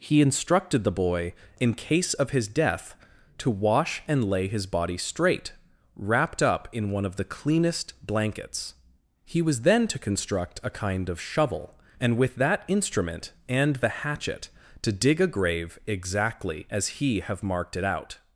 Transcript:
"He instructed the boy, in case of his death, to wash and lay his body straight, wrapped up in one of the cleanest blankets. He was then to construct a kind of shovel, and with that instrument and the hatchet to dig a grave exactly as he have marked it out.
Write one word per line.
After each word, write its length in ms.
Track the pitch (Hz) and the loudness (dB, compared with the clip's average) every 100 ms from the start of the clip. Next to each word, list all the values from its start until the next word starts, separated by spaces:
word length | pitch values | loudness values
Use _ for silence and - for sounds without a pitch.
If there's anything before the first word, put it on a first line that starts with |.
"He 160 | - 147 | 4 6
instructed 640 | 143 131 - 180 - 123 | 6 4 2 2 4 0
the 160 | 101 92 | 2 2
boy, 360 | 90 87 87 - - - | 2 2 -2 -8 -20 -2
in 160 | 120 | 0
case 400 | - - 165 180 | 0 0 0 0
of 160 | - 135 | -2 0
his 160 | 135 104 | 0 0
death, 480 | 123 143 82 - - - - - - | 0 0 -2 -8 -20 -20 -20 -20 -4
to 140 | 131 | -2
wash 500 | 101 107 117 165 - - | 2 4 4 2 -6 -2
and 200 | 143 104 | 0 2
lay 200 | 95 95 | 0 0
his 180 | 107 | -4
body 320 | 95 85 87 90 | -4 -2 -2 -4
straight, 560 | - - 180 - - - _ _ _ | -6 0 0 0 -6 -18 _ _ _
wrapped 460 | - 101 117 160 - | -10 0 2 2 2
up 260 | 139 117 - | 2 2 -2
in 180 | 117 104 | -4 -2
one 160 | 101 | -2
of 120 | 98 98 | -2 -4
the 140 | 95 | -8
cleanest 640 | - 143 160 170 165 - - | -4 0 2 2 0 -10 -12
blankets. 720 | - 107 107 - - - - - _ _ _ _ | -2 0 0 -4 -10 -10 -10 -16 _ _ _ _
He 200 | - 165 | -2 0
was 180 | 160 127 | 2 4
then 260 | 143 226 226 | 4 4 2
to 100 | - | -2
construct 600 | - 98 - 98 90 - | -2 -2 0 -2 -2 -6
a 120 | 107 | -8
kind 320 | - 104 92 92 | -4 -2 -2 -2
of 140 | 85 | -6
shovel, 560 | - - 147 80 - - - - | -4 0 0 -2 -8 -18 -20 -2
and 180 | 120 117 | 0 4
with 200 | 127 - | 2 2
that 280 | 135 127 - | 0 0 0
instrument 680 | 202 - 110 85 82 - - - | 0 0 -2 -2 -6 -12 -16 -4
and 280 | 127 147 | 0 2
the 260 | 135 113 - | 2 -2 -2
hatchet 480 | 143 147 - - - - - - | -6 -4 -6 -8 -12 -20 -20 -4
to 100 | 117 | -2
dig 300 | 98 127 160 | 2 4 4
a 60 | 185 | 2
grave 500 | 101 90 85 85 - | 2 0 0 -6 -10
exactly 800 | - 98 92 101 110 - 92 78 - | -6 -6 -2 0 0 -2 -6 -6 -4
as 260 | 107 - - | -4 -4 -2
he 220 | 143 101 | 0 0
have 240 | - 101 | -4 -6
marked 340 | 101 90 87 92 | -2 -2 -2 -2
it 60 | |
out. 340 | 95 82 - - _ | -2 -2 -6 -20 _